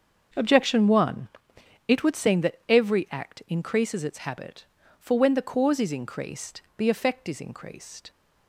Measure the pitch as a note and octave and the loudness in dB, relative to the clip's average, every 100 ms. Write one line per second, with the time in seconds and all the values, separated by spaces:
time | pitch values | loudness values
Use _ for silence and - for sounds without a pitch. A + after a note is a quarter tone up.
0 | _ _ _ - A3 C4+ - A#3 G#3 A3 | _ _ _ -6 4 4 4 2 4 4
1 | E3 - C3 - _ - _ _ - B3+ | 2 -4 -14 -20 _ -20 _ _ 0 2
2 | D#4 - A3+ F#3 E3+ - - A#3 G#3+ G#3 | 2 0 2 2 0 -4 4 4 4 -2
3 | - C#3 - - - E3+ - A3 A3+ G3 | -2 -10 -10 -18 -6 -6 -2 -2 -2 -4
4 | D3 - D#3 B2+ F#2 - _ _ _ _ | -8 -8 -10 -10 -14 -18 _ _ _ _
5 | - A#3+ C4+ C4 B3+ B3+ C4+ C#4 G3+ C#3+ | -2 2 4 2 -2 0 2 2 -2 -2
6 | B2 - C3+ D3 - - _ - A3 A3+ | -6 -8 -10 -10 -14 -18 _ -2 0 2
7 | B3+ B3+ - C#3+ - - - - - - | -2 -4 -10 -10 -12 -14 -16 -18 -20 -20
8 | - _ _ _ | -20 _ _ _